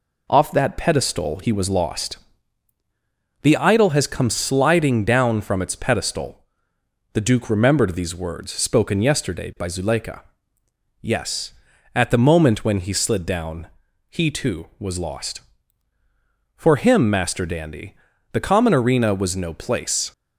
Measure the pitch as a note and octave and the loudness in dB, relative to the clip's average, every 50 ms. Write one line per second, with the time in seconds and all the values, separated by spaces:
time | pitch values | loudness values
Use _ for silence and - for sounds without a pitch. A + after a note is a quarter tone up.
0 | _ _ _ _ _ _ - C#3 D3+ - - D3 C#3 - - - - - D#3+ C#3 | _ _ _ _ _ _ 2 2 2 2 0 0 0 0 -4 -2 -2 0 0 2
1 | - - - - D#2+ D2+ D#2 - - A#2+ A2 G2+ F#2 F#2+ F#2+ F2+ E2+ C#2+ - - | 0 -2 -4 -4 -4 -4 -6 -4 -2 -2 0 0 -2 0 0 0 -2 -2 -4 -8
2 | - - - - _ _ _ _ _ _ _ _ _ _ _ _ _ _ _ _ | -10 -10 -12 -16 _ _ _ _ _ _ _ _ _ _ _ _ _ _ _ _
3 | _ _ _ _ _ _ _ _ - C#3+ D3+ - C#3+ F3 G#3+ A3+ G#3+ F#3 C#3 D3 | _ _ _ _ _ _ _ _ 4 4 4 4 4 4 4 6 4 4 4 2
4 | C3 - - - C3+ A2+ - - - - C3+ C3+ C3 D3+ E3+ F3 D3+ C#3+ B2 A2+ | 0 0 -2 0 0 0 0 -2 -4 0 2 2 4 4 4 4 4 2 2 2
5 | G2+ G2 A#2 B2+ B2+ A#2+ A2+ G#2+ G2+ - G#2 F#2 F2+ - - - - - B2 G2+ | 2 2 2 2 2 2 0 -2 -2 -2 -4 -4 -2 -4 -6 -6 -2 -2 0 0
6 | - - - E2 D2 - - _ _ _ _ _ _ _ _ _ _ _ _ _ | -2 -4 -6 -6 -8 -8 -12 _ _ _ _ _ _ _ _ _ _ _ _ _
7 | _ _ _ A2+ G2+ A2 B2+ A#2+ - - A2 G#2 A#2 C3 D3+ C#3+ A#2 F2+ E2+ F#2 | _ _ _ -4 0 2 0 0 2 0 0 4 4 4 4 4 2 0 0 -4
8 | F2 E2 E2+ F2 F2+ F2 D#2 D2+ - - - - - - - A#2+ G#2 - G#2+ G2 | -6 -6 -6 -8 -8 -8 -8 -10 -12 -12 -6 -6 -4 0 2 0 2 2 0 0
9 | G#2+ C#3 D3+ - - - F2 F2 E2+ E2+ - _ F2 F2 F2 F#2 F2+ G#2 A2+ A2 | 2 2 0 0 -2 -6 -8 -8 -10 -12 -8 _ -8 -6 -6 -4 -2 -2 -2 -2
10 | - - - - _ _ _ _ _ _ _ _ _ _ _ _ _ _ _ _ | -4 -8 -14 -14 _ _ _ _ _ _ _ _ _ _ _ _ _ _ _ _
11 | - - A2 E2 C#2 - - - - - - - _ _ _ _ _ _ _ B2 | -4 -4 -4 -4 -4 -8 -8 -8 -10 -12 -16 -20 _ _ _ _ _ _ _ -2
12 | A#2+ - - A#2+ A#2 C#3+ D#3+ F3 E3 B2+ G#2+ - - A2 G#2 F#2+ F2+ G2+ F#2+ - | 0 2 2 4 4 6 6 6 6 4 2 2 0 -2 -2 0 -2 -4 -4 -4
13 | - - A2+ G2 E2+ E2+ F#2 E2+ D#2+ D#2+ D#2+ E2 D#2+ - _ _ _ _ _ _ | -2 -2 -2 -4 -2 -4 -6 -6 -6 -8 -10 -12 -14 -16 _ _ _ _ _ _
14 | _ _ - - E3+ D3+ - - - B2+ F2+ D#2 D#2+ _ _ _ G#2 F#2+ F2+ F2+ | _ _ -4 -2 -2 -2 -2 -2 -4 -4 -4 -4 -10 _ _ _ -8 -8 -6 -6
15 | F2 D2+ C#2 B1+ - - - - _ _ _ _ _ _ _ _ _ _ _ _ | -6 -8 -8 -10 -10 -12 -12 -14 _ _ _ _ _ _ _ _ _ _ _ _
16 | _ _ _ _ _ _ _ _ _ _ _ _ - E3 D3+ - - A3+ B3+ G#3+ | _ _ _ _ _ _ _ _ _ _ _ _ 2 2 2 4 4 4 4 4
17 | C3 G#2 G#2 F#2+ F2 - - - F#2 E2+ F2 D#2+ D#2 D#2 D2+ D2+ E2 F#2 _ _ | 4 2 2 0 -2 -4 -4 -6 -6 -6 -6 -8 -8 -12 -14 -14 -16 -18 _ _
18 | _ _ _ _ _ _ - A2+ - - F#3+ G#3+ B3 A#3 F3+ C3 A2+ B2 C3 B2 | _ _ _ _ _ _ -6 -6 0 2 2 4 4 4 4 4 4 2 2 2
19 | A#2 G#2+ G2 F#2+ G2 F2+ F2+ F#2+ F2+ E2 D#2+ - - - A#2+ E2 - - - - | 2 2 0 0 -2 -2 -2 -4 -6 -8 -10 -12 -4 -4 -4 -4 -2 -4 -4 -4
20 | - - _ _ _ _ _ | -6 -8 _ _ _ _ _